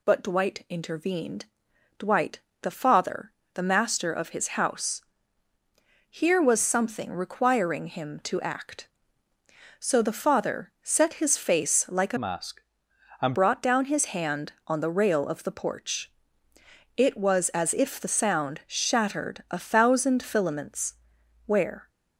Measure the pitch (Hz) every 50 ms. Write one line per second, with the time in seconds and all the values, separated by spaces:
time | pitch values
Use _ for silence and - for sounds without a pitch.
0 | _ - - - - 208 175 185 190 196 - - - _ 180 170 156 - 165 156
1 | - 190 185 170 - - - 208 - _ _ _ _ _ _ _ _ _ _ _
2 | 208 196 208 175 147 - - - _ _ _ _ - 180 - - - 254 240 185
3 | - - - - - - _ _ _ _ _ - 180 185 190 202 233 220 - -
4 | - 170 156 - 165 - - - - - - - - - - - - - - -
5 | _ _ _ _ _ _ _ _ _ _ _ _ _ _ _ _ _ _ _ _
6 | _ _ - - 302 339 359 370 311 247 226 208 - - - 233 233 220 - -
7 | - - - 175 185 - - - 254 247 262 240 185 170 156 160 160 170 - 180
8 | 151 147 147 165 _ - - 180 - 165 - - - - - - - _ _ _
9 | _ _ _ _ _ _ _ _ _ _ _ - - - - _ - - - 240
10 | 220 226 214 - - 302 285 226 208 160 - - 180 _ _ _ _ - - -
11 | 311 330 - - 320 294 - - - - 180 160 - - - - - - 185 185
12 | 190 202 - - 113 95 90 - - - - - _ _ _ _ _ _ _ _
13 | _ _ - _ - 127 127 - 190 202 254 - - 254 247 262 269 269 302 294
14 | - - - 180 165 151 147 147 147 - _ _ _ - 160 156 151 165 170 196
15 | 214 208 165 147 139 - 160 - - 170 - - - 170 - - _ - - -
16 | - _ _ _ _ _ _ _ _ _ _ - _ - - - _ _ _ -
17 | 254 277 - - 196 196 190 185 175 - - 170 170 160 - 196 269 262 - -
18 | - 185 - - 208 185 180 160 147 139 156 - - _ - - - - - 233
19 | 214 202 - 156 - - 196 - - _ - 170 - - - 220 226 247 262 247
20 | - 277 254 247 - - - 220 190 170 147 147 135 123 _ - - - - _
21 | _ _ _ _ _ _ _ _ _ - 208 208 165 - - - - _ _ _
22 | _ _ _